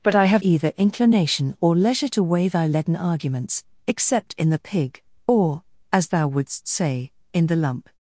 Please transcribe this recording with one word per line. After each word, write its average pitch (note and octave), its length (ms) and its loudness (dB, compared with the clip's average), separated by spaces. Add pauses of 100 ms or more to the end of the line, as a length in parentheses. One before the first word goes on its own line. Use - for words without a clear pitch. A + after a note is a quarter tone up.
But G3+ 120 2
I G3 100 6
have F#3+ 180 4
either E3 380 2
inclination G3 800 2
or E3+ 160 2
leisure A#3+ 320 0
to G#3 160 0
weigh F3 240 0
thy E3+ 180 0
leaden D#3 300 0
arguments, D3 680 -6 (220)
except - 520 -4
in D#3+ 120 2
the D#3 80 0
pig, D3 440 -6 (260)
or, F3 340 0 (300)
as F#3+ 160 0
thou D#3 200 0
wouldst C#3 380 -4
say, C3 460 -4 (220)
in E3 140 2
the E3 80 0
lump. C3+ 340 -4 (180)